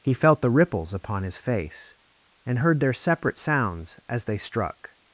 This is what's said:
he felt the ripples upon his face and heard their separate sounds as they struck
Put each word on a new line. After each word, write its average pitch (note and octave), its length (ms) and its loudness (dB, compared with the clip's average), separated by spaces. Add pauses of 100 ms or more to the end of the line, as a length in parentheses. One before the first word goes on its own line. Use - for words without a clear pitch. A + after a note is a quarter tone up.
he C3 120 2
felt D#3 260 4
the B2+ 100 2
ripples G2+ 420 2
upon G2 300 -4
his F#2 140 -4
face - 600 -6 (480)
and B2 140 -2
heard D#3 220 2
their C3+ 140 2
separate - 440 0
sounds G2+ 680 -2
as A#2+ 160 -2
they G#2 140 -2
struck - 580 -4 (180)